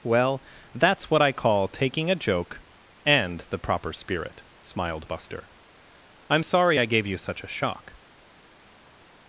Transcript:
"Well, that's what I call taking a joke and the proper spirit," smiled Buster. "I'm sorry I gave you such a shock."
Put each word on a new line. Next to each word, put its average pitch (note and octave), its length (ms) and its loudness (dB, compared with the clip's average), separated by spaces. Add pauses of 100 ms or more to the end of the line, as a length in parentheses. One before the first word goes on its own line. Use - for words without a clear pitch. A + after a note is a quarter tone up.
"Well, B2+ 400 2 (300)
that's E3+ 360 0
what D3+ 120 4
I C#3+ 100 4
call G#2 360 2
taking D3 420 -2
a F#3 60 2
joke F2+ 460 -2 (440)
and G2+ 440 2
the - 100 -4
proper E2+ 340 -4
spirit," - 500 -8 (180)
smiled E2 480 -8
Buster. - 420 -12 (800)
"I'm D#3 140 4
sorry F3 400 4
I A#2+ 80 4
gave A2 200 2
you G2 100 -4
such - 260 -8
a - 60 -14
shock." - 460 -8 (1300)